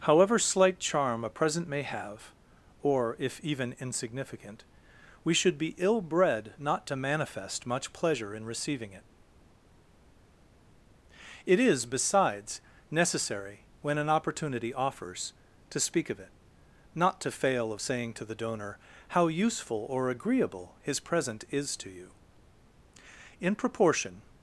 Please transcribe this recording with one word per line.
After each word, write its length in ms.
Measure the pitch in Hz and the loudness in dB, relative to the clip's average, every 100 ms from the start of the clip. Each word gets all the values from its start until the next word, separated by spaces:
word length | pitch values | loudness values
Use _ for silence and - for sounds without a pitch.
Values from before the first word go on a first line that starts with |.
However 380 | - 156 196 233 | 8 8 8 6
slight 400 | - 190 185 185 | 2 6 4 4
charm 440 | - 151 135 117 | -2 2 2 0
a 60 | 113 | -4
present 380 | - 160 160 165 | 0 2 2 -2
may 160 | 143 | -4
have, 500 | 131 107 98 107 - - - - - - | -4 -8 -8 -12 -18 -20 -20 -20 -20 -2
or 360 | 143 135 117 - | 2 4 2 -2
if 200 | 131 - | -4 -4
even 340 | 147 135 123 131 | -4 -2 -4 -6
insignificant, 880 | 131 - 117 123 135 - 101 104 - - - - - - | -6 -6 -6 -8 -8 -12 -14 -18 -20 -20 -20 -20 -20 -4
we 120 | 160 | 0
should 240 | 170 185 147 | 4 4 2
be 160 | 160 - | -6 0
ill 240 | 185 233 | 2 2
bred 540 | 165 165 180 113 104 - | 2 4 4 4 -4 -6
not 300 | 143 165 - | -2 -2 -2
to 80 | 139 | -4
manifest 720 | 135 151 143 - 95 - 123 | -2 -2 -2 -6 -8 -8 -4
much 260 | 127 - | -4 -4
pleasure 420 | - 170 135 104 | -2 0 0 -4
in 120 | 107 110 | -8 -8
receiving 480 | 113 - 139 107 | -6 -4 -6 -8
it. 100 | 95 - - - - - - _ - _ - - - - _ - - - - - - - - - - - | -14 -20 -20 -20 -20 -20 -20 _ -20 _ -20 -20 -20 -20 _ -20 -20 -20 -20 -20 -20 -20 -20 -20 -10 4
It 120 | 190 | 6
is 280 | 254 139 120 | 6 4 0
besides, 760 | 131 - 202 160 101 107 - - - - | -2 2 4 4 0 -10 -14 -14 -20 -2
necessary, 720 | 156 170 151 - 104 98 104 - - | 2 2 0 -4 -6 -8 -16 -20 -8
when 160 | 147 147 | -4 -2
an 140 | 147 | 2
opportunity 640 | 156 156 - 151 123 113 | 2 0 -4 -4 -4 -4
offers, 580 | 123 135 - 87 90 - - - - - | -2 -2 -2 -12 -10 -12 -14 -20 -20 -8
to 100 | 220 | -4
speak 300 | - 170 151 | 0 -2 -2
of 100 | 101 | -8
it, 120 | 92 - - - - - - | -10 -20 -20 -20 -20 -20 -14
not 240 | 160 180 - | 0 0 0
to 80 | 143 | -6
fail 420 | - 139 127 110 | 0 0 0 -2
of 100 | 104 | -4
saying 340 | - 123 117 | -4 -4 -4
to 100 | 110 | -8
the 120 | 110 110 | -10 -6
donor, 440 | 113 113 104 104 - - - | -6 -6 -8 -12 -20 -20 -2
how 180 | 180 170 | 2 2
useful 580 | 160 226 - - 110 123 | 4 0 0 -4 -4 -2
or 220 | 131 127 | 0 0
agreeable 680 | 120 208 262 127 92 90 - | -2 0 0 0 -4 -14 -10
his 160 | - 135 | -6 -6
present 460 | - 170 127 107 - | 0 -2 0 -8 -6
is 260 | 143 143 - | -4 -4 -8
to 140 | 98 | -10
you. 240 | 92 92 - - - - - - - - - - - - - | -14 -18 -20 -20 -20 -20 -20 -20 -20 -20 -20 -20 -20 -20 -4
In 140 | 180 | -2
proportion 680 | 208 247 - 180 139 95 90 - - | 0 -2 4 4 4 -4 -12 -20 -20